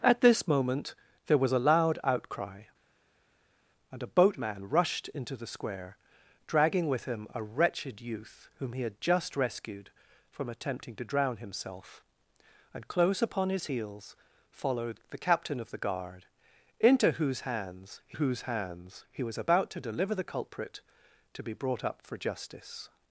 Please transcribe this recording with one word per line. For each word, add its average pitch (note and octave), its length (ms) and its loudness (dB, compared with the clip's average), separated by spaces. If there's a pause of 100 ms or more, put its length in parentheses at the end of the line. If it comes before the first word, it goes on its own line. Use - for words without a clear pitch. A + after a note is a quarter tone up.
At B3 180 6
this A#3+ 260 6
moment C3+ 480 0 (320)
there D3+ 100 6
was B2+ 140 4
a B2+ 80 4
loud D#3+ 440 4
outcry, G#2+ 580 -4 (1300)
and A#2+ 140 -8
a A#2 100 -8
boatman A2 560 4
rushed D#3+ 460 2
into B2+ 220 -6
the A2+ 100 -8
square, F#2+ 500 -8 (480)
dragging D#3+ 420 4
with C3+ 180 0
him A2 280 -4
a A#2 80 -4
wretched A2 600 0
youth A2 560 -10
whom B2 160 -6
he C3 80 -4
had A2 180 -4
just F3 380 0
rescued A2 540 -4 (380)
from B2 200 -6
attempting B2 480 -6
to B2 80 -6
drown C3+ 320 0
himself; G2 680 -12 (680)
and C3 160 -10
close F#3 320 4
upon F#3+ 280 0
his F#3+ 180 -2
heels G#2+ 500 -6 (340)
followed A#2+ 500 -4 (120)
the C#3 80 -8
Captain D#3+ 400 2
of A#2 100 -8
the G#2+ 80 -8
Guard, F#2 480 -4 (540)
into A3+ 320 6
whose C3+ 300 0
hands F#2+ 680 -6
he - 100 -14
whose C3 320 0
hands F#2 680 -6
he - 100 -6
was A2+ 160 -4
about E3+ 320 2
to D3+ 120 -10
deliver A#2 340 -2
the F#3 80 -4
culprit - 580 -8 (520)
to G#2 100 -10
be A2 100 -6
brought B2+ 300 -4
up - 180 -4
for - 160 -10
justice. - 720 -8 (220)